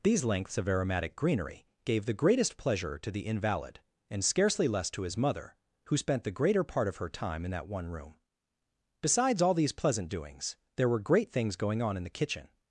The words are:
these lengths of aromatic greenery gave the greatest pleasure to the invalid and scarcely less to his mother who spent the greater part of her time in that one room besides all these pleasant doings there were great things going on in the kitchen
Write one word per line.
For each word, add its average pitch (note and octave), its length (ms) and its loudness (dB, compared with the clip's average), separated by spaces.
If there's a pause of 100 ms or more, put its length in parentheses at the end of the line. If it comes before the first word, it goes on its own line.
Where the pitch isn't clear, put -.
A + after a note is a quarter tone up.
these G3 220 4
lengths G2+ 320 0
of F#2 100 0
aromatic F#2 480 0
greenery C3 520 -2 (180)
gave A2 220 0
the A2 100 -2
greatest G#3+ 400 2
pleasure F2 400 -2
to G2+ 140 -8
the G2 160 -6
invalid G2 540 -2 (280)
and G2+ 160 -4
scarcely G3 420 2
less G2+ 240 0
to G2+ 120 -6
his F2+ 140 -4
mother A2+ 380 -2 (300)
who D3 120 0
spent C3+ 260 -2
the A2 80 -4
greater F3+ 320 2
part B2 240 0
of F#2 100 -4
her F2 120 -4
time E2+ 360 -4
in F2+ 60 -4
that E2+ 160 -6
one F#2+ 180 -6
room D#2 300 -10 (840)
besides A#3+ 420 2
all F3+ 100 6
these D#3+ 180 4
pleasant A2+ 380 0
doings D2 480 -8 (180)
there B2+ 140 4
were A#2+ 100 2
great E3+ 320 2
things A2+ 240 0
going G#2+ 280 0
on G2+ 140 -2
in F2+ 60 -4
the E2+ 140 -10
kitchen - 340 -4 (180)